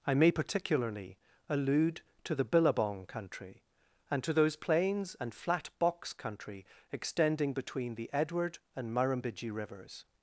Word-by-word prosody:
I 140 - +3
may 160 +5 +9
particularly 125 - -1 0.3
allude 150 +3 +2 0.2
to 155 - -2
the 135 -2 +1
Billabong 105 - +3
country, 95 -3 -11 0.5
and 140 -3 0
to 160 - 0
those 155 -1 +5
plains 185 +5 +1
and 120 -4 -6
flat 175 -2 -1
box 170 0 +1
country 105 -6 -9 0.3
extending 155 -3 +1
between 125 -2 -4
the 115 0 -7
Edward 170 +4 0 0.2
and 115 -3 -5
Murrumbidgee 125 -2 -1
rivers. 105 -3 -9
140 Hz, 135 wpm, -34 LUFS, 115-160 Hz, 0.5 s, may